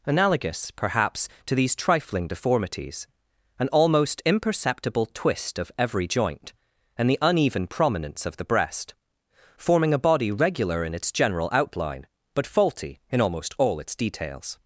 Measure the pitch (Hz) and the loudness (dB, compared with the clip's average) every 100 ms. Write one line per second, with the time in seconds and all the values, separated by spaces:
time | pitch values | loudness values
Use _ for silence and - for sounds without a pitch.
0 | - 156 196 160 85 - - - 101 117 | 0 2 2 2 -2 -6 -10 -4 -2 0
1 | 104 - - - - 131 131 - - 165 | 0 -2 -6 -8 -2 0 2 0 2 2
2 | - 95 82 87 127 123 95 - 69 - | 0 -4 -4 -4 0 0 0 -6 -10 -12
3 | - _ _ _ _ - 127 151 165 151 | -16 _ _ _ _ -6 2 4 4 4
4 | 147 - 160 214 220 202 - 127 120 117 | 2 0 0 0 0 -2 -2 -2 -4 -2
5 | 113 - 156 - - - 87 - 123 101 | -2 0 0 0 -6 -6 -8 -2 -2 0
6 | 90 127 101 71 - _ _ _ _ - | 0 0 0 -4 -16 _ _ _ _ -2
7 | 120 135 156 170 139 104 90 - 151 95 | 0 2 2 4 2 0 -6 0 0 0
8 | 76 - 85 - 82 110 80 - - _ | -6 -6 -6 -6 0 0 0 -4 -12 _
9 | _ _ _ _ _ _ - 170 156 143 | _ _ _ _ _ _ 2 4 4 2
10 | 160 156 110 104 170 175 98 85 82 82 | 4 4 2 0 0 2 0 0 -2 -4
11 | - - 123 87 82 127 - 92 76 67 | -4 0 0 2 0 0 -2 -4 -6 -6
12 | - _ _ - 135 - 196 - 71 69 | -14 _ _ -4 0 2 2 0 -12 -12
13 | _ 123 104 82 - - 131 80 - - | _ 0 0 0 -8 0 0 0 -6 -4
14 | 110 - 76 69 - - | -4 -4 -10 -8 -12 -14